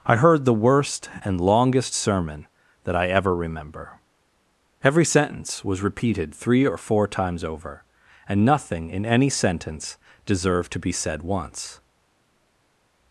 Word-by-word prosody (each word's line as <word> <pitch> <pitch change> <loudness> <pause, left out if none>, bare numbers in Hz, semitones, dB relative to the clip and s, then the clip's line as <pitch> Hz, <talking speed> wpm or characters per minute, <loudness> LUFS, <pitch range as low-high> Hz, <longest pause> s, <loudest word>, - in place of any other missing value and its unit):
I 120 - +5
heard 155 +2 +5
the 125 - +5
worst 130 +6 +2
and 95 -4 -3
longest 125 +7 +3
sermon 85 -8 -2 0.4
that 90 - -3
I 90 +1 +1
ever 95 0 +2
remember. 80 -3 -10 0.8
Every 160 +5 +5
sentence 150 +1 0
was 95 0 -4
repeated 100 -6 -2
three 125 - +2
or - - -1
four 105 -2 0
times 90 -4 -4
over, 80 -2 -10 0.4
and 100 +1 +1
nothing 110 - +1
in 95 +5 -6
any 120 +4 +4
sentence 80 - -3 0.3
deserved 90 -3 -1
to - - -6
be 90 +1 -3
said 80 -3 -4
once. 90 -3 -7
95 Hz, 135 wpm, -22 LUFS, 85-120 Hz, 0.8 s, I